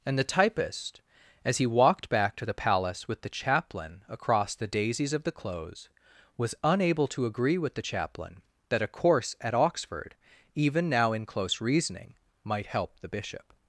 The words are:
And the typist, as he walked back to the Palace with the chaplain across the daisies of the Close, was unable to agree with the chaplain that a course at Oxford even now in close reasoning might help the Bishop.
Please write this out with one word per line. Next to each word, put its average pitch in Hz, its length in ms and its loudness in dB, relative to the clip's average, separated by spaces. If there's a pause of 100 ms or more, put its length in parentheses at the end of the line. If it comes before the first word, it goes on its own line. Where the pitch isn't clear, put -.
And 135 120 -2
the 135 60 0
typist, - 760 0 (440)
as 127 120 2
he 135 80 2
walked 123 440 4
back 104 280 2
to - 80 -8
the 104 80 -4
Palace 92 540 0
with - 140 -6
the 101 80 -8
chaplain 98 800 -4
across 110 460 0
the 110 120 -6
daisies 117 460 -2
of 151 100 -4
the - 80 -2
Close, 87 580 -10 (480)
was 120 260 -2
unable 165 440 2
to 127 180 -2
agree 123 320 0
with 151 180 -4
the 113 60 -4
chaplain 87 640 -8 (280)
that 113 120 2
a 104 60 -2
course - 520 2
at 113 140 -2
Oxford - 600 -2 (400)
even 151 340 2
now 117 220 4
in 110 140 -4
close - 340 -4
reasoning 117 540 -2 (300)
might 107 220 -4
help 95 360 -4
the 87 60 -12
Bishop. - 460 -10 (140)